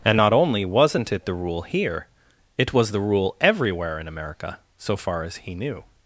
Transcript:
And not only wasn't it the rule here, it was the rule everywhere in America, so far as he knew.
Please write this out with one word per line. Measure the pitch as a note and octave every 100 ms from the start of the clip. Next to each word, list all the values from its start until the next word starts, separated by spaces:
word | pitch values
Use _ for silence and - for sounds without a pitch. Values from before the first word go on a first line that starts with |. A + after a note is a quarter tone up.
And | A2
not | A2 G#2+
only | A#2 E3 G#2+
wasn't | F#2+ G2+ D3+ E3+ A2+
it | G2+
the | -
rule | F2+ F2 E2+
here, | - F#3 F#3 E2 - _ _ _ _ -
it | B2+
was | C3 A2
the | G2+
rule | G#2 G2+ F#2+ -
everywhere | F3+ G#3+ A#2 F2 E2+ D#2
in | D#2+
America, | D#2+ D#2 - F2 - _ _
so | - G2
far | - E2+
as | E2 -
he | -
knew. | F2 C3+ - - _